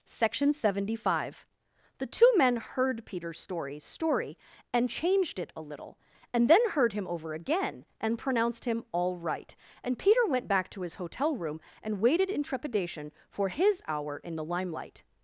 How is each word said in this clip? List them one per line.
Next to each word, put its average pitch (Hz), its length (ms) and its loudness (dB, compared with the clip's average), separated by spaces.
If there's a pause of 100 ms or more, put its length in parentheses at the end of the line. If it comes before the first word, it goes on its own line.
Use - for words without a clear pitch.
Section - 480 0
seventy 202 580 0
five 147 340 -4 (540)
The 269 80 -4
two 466 280 6
men 254 220 4
heard 247 480 -2
Peter's 170 340 -8
story 147 400 -6
story 185 580 -2 (360)
and 247 160 2
changed 381 480 0
it 175 180 -6
a 160 60 -8
little, - 380 -12 (340)
and 233 160 4
then 415 220 8
heard 233 220 2
him 190 140 -4
over 156 280 -4
again 170 500 -4 (140)
and 226 180 0
pronounced 240 480 0
him 226 260 -2
all 175 240 0
right, 165 400 -4 (280)
and 247 160 -2
Peter 466 280 6
went 254 220 0
back 190 220 2
to 190 120 -8
his 175 140 -4
hotel 262 400 -2
room 160 240 -4 (220)
and 214 180 -4
waited 339 300 4
in 294 120 -2
trepidation 196 680 -4 (160)
for 196 220 -2
his 359 380 2
hour 147 300 -4
in 170 180 -6
the 156 80 -4
limelight. 165 600 -6 (200)